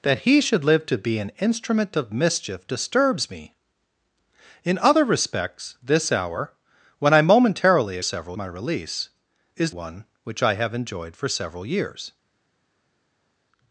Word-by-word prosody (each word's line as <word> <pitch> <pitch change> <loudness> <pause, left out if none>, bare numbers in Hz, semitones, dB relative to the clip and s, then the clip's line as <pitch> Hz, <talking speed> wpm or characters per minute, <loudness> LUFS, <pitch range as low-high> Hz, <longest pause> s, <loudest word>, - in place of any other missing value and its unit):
"That 135 -1 +1
he 280 +5 +6
should 230 - +1
live 155 +1 +3
to 130 - 0
be 110 +2 -3
an 100 -1 -7
instrument 220 -1 -1
of 140 -9 -3
mischief 120 - -2
disturbs 250 - 0
me; 80 -5 -16 1.1
in 180 +2 -1
other 295 +4 +6
respects, - - -3
this 155 +4 +1
hour, 90 -2 -3 0.4
when 145 +1 +3
I 155 - +9
momentarily 185 - +4
several 90 0 -5
my 100 - -8
release, 90 0 -6 0.4
is 165 -1 -1
one 85 - -13 0.2
which 115 -1 -7
I - - +4
have 115 0 -3
enjoyed 85 -9 -8
for - - -4
several 90 +2 -5
years. - - -5
140 Hz, 140 wpm, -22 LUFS, -, 1.1 s, I